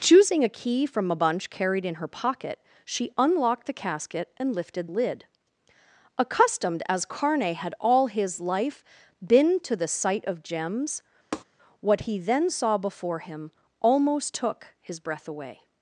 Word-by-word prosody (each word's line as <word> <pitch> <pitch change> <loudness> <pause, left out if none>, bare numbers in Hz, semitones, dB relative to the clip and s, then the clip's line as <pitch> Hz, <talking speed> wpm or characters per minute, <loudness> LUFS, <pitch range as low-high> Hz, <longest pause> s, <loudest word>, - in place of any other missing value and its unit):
Choosing 360 -3 +9
a 235 - +4
key 245 +7 -1
from 210 -10 -1
a - - +1
bunch 165 +2 0
carried 190 -1 -1
in 175 -2 -3
her 160 -1 -7
pocket, 250 - -4 0.2
she 245 - -3
unlocked 250 -5 +3
the 280 - -4
casket, 170 - -5
and 260 -1 -2
lifted 175 0 -5
lid. 225 +9 -2 0.9
Accustomed 455 - +2
as 185 -1 +1
Carne 285 - 0
had 175 - -7
all 250 +4 +5
his 200 -6 -3
life 190 +11 -3 0.4
been 295 - +7
to 240 -9 -2
the 170 -4 -2
sight 195 +5 0
of 175 -5 -5
gems, 170 - -4 0.8
what 210 0 +3
he 215 -4 -4
then 260 - +2
saw 225 -10 +1
before 180 -4 -5
him 155 -2 -12 0.3
almost 285 +5 +3
took 230 -4 -4
his 175 -3 -10
breath 155 -1 -8
away. 145 -4 -11
210 Hz, 155 wpm, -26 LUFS, 175-260 Hz, 0.9 s, Choosing